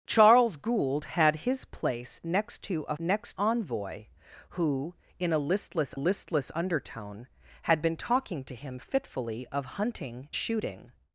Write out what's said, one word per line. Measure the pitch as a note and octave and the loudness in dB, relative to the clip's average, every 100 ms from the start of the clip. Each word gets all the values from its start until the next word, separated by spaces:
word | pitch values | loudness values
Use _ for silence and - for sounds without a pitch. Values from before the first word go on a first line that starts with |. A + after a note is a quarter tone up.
Charles | - A3+ G#3+ B3 A#3 D3+ | 2 8 8 8 6 0
Gould | A3 A#3+ C#3 C#3+ | -2 0 2 0
had | - - D#3 D3+ | -2 4 4 4
his | B3 C4 | 0 0
place | - - D3+ A#2+ B2 - | -2 -2 -2 0 -2 -4
next | E3 F3+ G#3+ - | 0 -2 0 -4
to | - D#3+ | -2 -2
a | - D3+ | -2 -4
next | E3 G#3 - - | 0 0 -2 -2
envoy, | G#3 A#3 E3+ A2+ G2 F2 G#2+ - - - - | 0 0 -2 -4 -4 -8 -14 -20 -20 -20 -12
who, | - D#3+ C3+ D3+ - _ _ | -2 0 0 -4 -10 _ _
in | F3 | 0
a | D#3+ | 0
listless | C#3+ G3+ - E3+ C#3+ | 2 0 0 0 0
listless | - D3+ G3 - D#3 - | 0 0 0 0 0 0
undertone, | D#3+ F3+ D#3+ - A#2+ G#2 G2+ B2 _ - - | -2 0 -2 -2 -10 -10 -12 -14 _ -20 -8
had | - D#3+ | 0 2
been | E3 E3 | 2 -2
talking | - B3+ - D3+ | 0 0 0 -6
to | C3 | -6
him | A#2+ C#3 B2+ | -8 -8 -10
fitfully | - C4+ - D3 A#2 A2 B2+ | -2 -2 -2 -6 -4 -6 -4
of | C#3+ | -4
hunting | C3 - A3+ - C3 A#2+ C3+ | -4 -4 -4 -4 -10 -10 -8
shooting. | - - A3+ B2 F#2+ A#2 _ _ | -4 -2 -2 -2 -8 -16 _ _